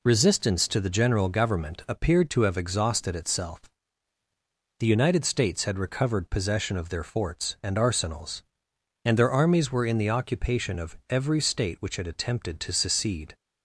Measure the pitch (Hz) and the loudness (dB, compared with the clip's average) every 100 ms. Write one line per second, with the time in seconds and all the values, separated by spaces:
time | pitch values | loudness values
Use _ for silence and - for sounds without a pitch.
0 | 123 113 170 202 117 90 - 110 95 95 | 4 6 4 4 0 0 0 0 0 2
1 | 120 113 92 98 117 92 78 80 - - | 2 2 2 2 0 0 -4 -10 -10 -2
2 | - 175 175 123 104 87 87 98 110 113 | 2 4 2 2 2 2 -2 0 0 0
3 | - 85 - - 87 - - _ _ _ | -4 -6 -4 -4 -6 -12 -20 _ _ _
4 | _ _ _ _ _ _ _ _ 113 107 | _ _ _ _ _ _ _ _ 4 4
5 | 147 175 - - 110 - - 95 92 - | 4 2 0 0 0 0 -4 -4 -4 -2
6 | 131 107 85 104 95 107 - 95 85 87 | 0 0 0 -2 0 -2 -2 -4 -4 -6
7 | 78 113 92 90 - - 101 98 120 117 | -4 -4 -4 -6 -8 -8 -4 0 2 0
8 | 85 76 82 - _ _ _ _ _ _ | -4 -8 -10 -12 _ _ _ _ _ _
9 | 120 113 120 131 165 175 135 123 117 113 | 0 4 4 4 4 4 2 0 0 0
10 | 104 120 - - - 123 - 90 80 - | 0 -2 -4 -4 0 0 -2 -6 -8 -12
11 | _ 127 139 156 - - 101 - 98 - | _ -2 0 0 0 -2 -4 -4 -8 -6
12 | 87 - - 120 - 80 - - - - | -8 -6 -4 -4 -4 -8 -6 -4 -2 -2
13 | 113 85 78 - _ _ | -2 -6 -10 -18 _ _